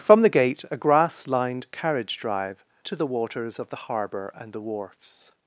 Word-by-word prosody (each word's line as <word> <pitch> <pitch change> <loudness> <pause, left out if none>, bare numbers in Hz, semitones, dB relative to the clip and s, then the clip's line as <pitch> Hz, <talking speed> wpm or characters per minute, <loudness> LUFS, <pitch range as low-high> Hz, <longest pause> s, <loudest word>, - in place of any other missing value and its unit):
From 215 +1 +10
the 215 - +9
gate 130 -6 +3
a - - -4
grass 155 +2 +4
lined 125 -1 -2
carriage 150 - -2
drive 95 -1 -5 0.2
to 200 - -5
the 160 - -1
waters 115 -3 -5
of - - -8
the - - -10
harbor 100 0 -5
and 110 -3 -15
the 110 - -8
wharfs. 105 -3 -11
125 Hz, 185 wpm, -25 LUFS, 105-150 Hz, 0.2 s, From